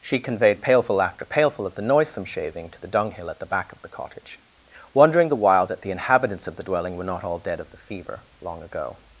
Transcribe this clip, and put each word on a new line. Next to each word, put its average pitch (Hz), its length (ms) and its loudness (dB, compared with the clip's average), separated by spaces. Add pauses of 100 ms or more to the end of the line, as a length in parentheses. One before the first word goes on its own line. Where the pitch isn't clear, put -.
She - 180 -2
conveyed 107 440 2
pailful 117 380 4
after 87 240 -4
pailful 147 400 0
of 92 100 -8
the 104 80 -8
noisome 131 420 0
shaving 82 460 -8
to - 100 -20
the 85 60 -14
dunghill 92 420 -4
at 78 100 -12
the 82 60 -10
back 92 260 -6
of - 120 -20
the - 40 -18
cottage, - 540 -16 (520)
wondering 160 360 6
the 147 60 2
while 95 320 6
that - 160 -8
the 98 80 -6
inhabitants 123 560 0
of 80 80 -10
the 87 80 -12
dwelling 90 340 -4
were 90 60 -8
not 92 200 -6
all 85 140 -4
dead 85 220 -6
of 82 100 -12
the - 80 -20
fever - 460 -12 (180)
long 85 220 -10
ago. 78 340 -8 (220)